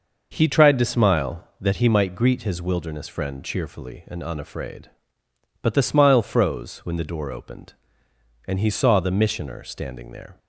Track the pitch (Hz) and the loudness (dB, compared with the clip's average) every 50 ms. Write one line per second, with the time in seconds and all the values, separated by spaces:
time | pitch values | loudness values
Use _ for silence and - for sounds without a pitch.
0 | _ _ _ _ _ _ - - 156 147 - - 156 147 143 123 123 - - 120 | _ _ _ _ _ _ 0 0 0 2 6 6 6 8 6 4 0 0 2 4
1 | 113 101 87 78 69 64 82 85 - _ _ _ 92 98 92 - 120 117 110 104 | 4 4 4 2 0 -2 -6 -10 -14 _ _ _ 0 0 2 4 2 4 4 4
2 | 101 92 92 95 117 127 127 - - 107 87 85 85 90 90 85 76 80 78 76 | 2 2 0 2 2 2 2 2 -2 -4 -4 -2 -2 -2 -2 -2 -2 -4 -8 -8
3 | 73 - - - 76 71 69 67 67 - - 92 82 76 - 80 65 64 57 - | -10 -8 -6 -6 -6 -4 -6 -8 -10 -6 -6 -4 -6 -6 -8 -12 -12 -12 -12 -14
4 | - - 87 87 76 80 82 73 69 - - 80 71 57 50 - - - _ _ | -14 -12 -10 -8 -6 -6 -6 -6 -8 -10 -8 -8 -8 -8 -10 -14 -18 -20 _ _
5 | _ _ _ _ _ _ _ _ _ _ _ _ - 123 - 143 131 - - 147 | _ _ _ _ _ _ _ _ _ _ _ _ -4 0 0 0 0 2 2 4
6 | 143 143 135 120 107 - - 123 101 82 71 60 60 - - - _ 90 85 82 | 6 6 6 4 2 0 0 0 2 2 0 -6 -8 -12 -16 -12 _ -6 -4 -4
7 | 82 76 85 78 76 69 64 58 - - 58 50 - - _ _ _ _ _ _ | -4 -4 -6 -6 -6 -8 -8 -10 -12 -14 -16 -16 -16 -20 _ _ _ _ _ _
8 | _ _ _ _ _ _ _ _ _ - 95 95 107 107 - - - 127 107 95 | _ _ _ _ _ _ _ _ _ -6 -4 0 0 -2 0 2 2 4 4 4
9 | 82 90 92 101 110 104 - - 82 65 57 53 - - - - 76 67 64 60 | 2 0 2 2 0 0 0 -6 -8 -10 -10 -12 -14 -14 -10 -10 -10 -10 -10 -12
10 | 58 58 57 52 50 - - _ _ | -14 -14 -14 -16 -16 -18 -20 _ _